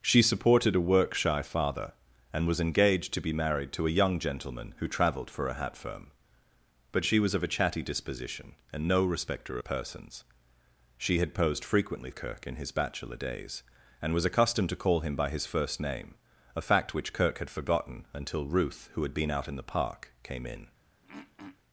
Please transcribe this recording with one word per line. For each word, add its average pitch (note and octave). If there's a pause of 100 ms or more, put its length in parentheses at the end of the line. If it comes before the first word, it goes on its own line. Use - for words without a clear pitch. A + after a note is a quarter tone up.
She A#2+
supported A#2
a F#2
work F#2
shy D2
father, C#2+ (400)
and E2
was E2+
engaged F#2
to F2
be D#2
married D2+
to D#2+
a D#2+
young F#2+
gentleman C2+
who E2
travelled C#2+
for C#2
a B1+
hat C#2
firm. G1+ (840)
But F#2
she A2
was G2+
of E2+
a F2
chatty F2
disposition C2+ (200)
and D2+
no F#2
respecter D2+
persons. - (720)
She F2+
had F2
posed D#2
frequently B1+
Kirk -
in C2+
his C#2
bachelor B1
days, A#1 (400)
and D#2+
was E2+
accustomed G#2
to F#2
call F2
him D2+
by C#2+
his D2
first D2+
name, C2 (400)
a E2+
fact -
which -
Kirk -
had D2
forgotten D2+
until C#2+
Ruth, D#2
who D#2+
had C#2
been D2+
out C#2+
in C#2
the C2+
park, - (120)
came B1
in. G#1+ (1040)